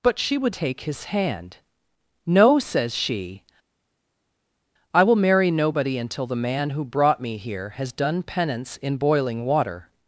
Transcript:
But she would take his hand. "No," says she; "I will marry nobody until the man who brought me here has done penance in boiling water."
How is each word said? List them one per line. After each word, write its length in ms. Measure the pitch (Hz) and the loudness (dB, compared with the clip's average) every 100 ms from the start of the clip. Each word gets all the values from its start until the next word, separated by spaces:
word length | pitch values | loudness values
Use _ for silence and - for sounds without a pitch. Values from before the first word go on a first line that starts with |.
But 140 | 247 - | 0 0
she 180 | - | -4
would 200 | 285 262 | -2 -2
take 300 | - 147 131 | -2 -4 -4
his 240 | - 143 | -8 -8
hand. 520 | - 202 185 90 90 - _ _ _ _ _ _ | -4 -2 -2 -4 -10 -20 _ _ _ _ _ _
"No," 340 | - 180 226 294 | 2 6 8 6
says 360 | - 160 120 | 2 -2 -2
she; 480 | - - 110 90 95 _ _ _ _ _ _ _ _ _ _ _ _ _ _ _ | -4 -4 -4 -6 -12 _ _ _ _ _ _ _ _ _ _ _ _ _ _ _
"I 100 | 170 | 4
will 120 | 196 226 | 6 6
marry 340 | 190 190 185 | 4 4 4
nobody 480 | 160 156 151 135 127 | 2 2 0 -2 -2
until 300 | 117 - 123 | -6 -6 -4
the 80 | 120 | -2
man 360 | 120 135 143 | -2 -2 -4
who 120 | 143 | -4
brought 380 | 131 135 143 - | -4 2 2 2
me 160 | 123 110 | -4 -8
here 320 | 110 98 101 | -8 -8 -8
has 240 | 117 131 | -8 -8
done 280 | - 143 175 | -4 -2 -2
penance 540 | - 180 165 120 131 - | -4 -4 -2 -4 -8 -8
in 200 | 139 139 | -6 0
boiling 480 | 143 151 131 117 123 | 2 2 0 -4 -2
water." 440 | 151 110 87 - _ | 0 0 -6 -16 _